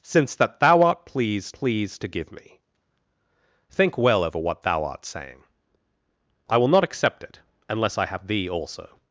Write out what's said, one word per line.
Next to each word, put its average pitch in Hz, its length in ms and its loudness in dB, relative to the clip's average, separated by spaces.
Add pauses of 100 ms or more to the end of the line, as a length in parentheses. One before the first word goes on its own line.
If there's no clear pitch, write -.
since - 340 0
that - 240 -2
thou 170 220 6
art - 240 0
pleased 107 500 -4
pleased 110 500 -4
to 107 60 -8
give 85 240 -8
me? - 280 -20 (1080)
Think - 280 0
well 117 260 4
over 82 160 -4
what 82 240 -4
thou 82 200 0
art 71 220 -10
saying. 67 380 -16 (1040)
I 113 80 2
will 120 100 4
not 185 160 6
accept - 400 -4
it, - 180 -20 (280)
unless 107 280 -2
I 98 80 0
have 92 220 -10
thee 98 220 -4
also. 82 480 -10 (140)